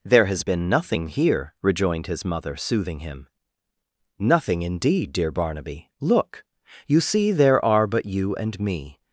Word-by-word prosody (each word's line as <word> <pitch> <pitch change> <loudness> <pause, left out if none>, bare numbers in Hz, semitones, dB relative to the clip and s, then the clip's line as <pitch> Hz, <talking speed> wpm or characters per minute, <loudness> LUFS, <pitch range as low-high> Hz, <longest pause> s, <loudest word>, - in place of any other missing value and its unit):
'There 120 -3 +7
has 95 -2 -2
been 90 -1 -2
nothing 90 - 0
here,' 75 - 0
rejoined 95 -3 0
his 85 -1 -6
mother, 85 -5 -5
soothing 95 - -3
him. 70 -3 -12 0.9
'Nothing 100 - +2
indeed, 130 - -1
dear 80 -3 -2
Barnaby. 80 -2 -6
Look! - - 0 0.4
You 155 +3 +5
see 210 +3 +2
there 140 -6 +5
are 110 -1 +4
but 115 +3 -1
you 95 0 -3
and 110 -1 -6
me. 80 -9 -5
95 Hz, 150 wpm, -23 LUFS, 80-115 Hz, 0.9 s, There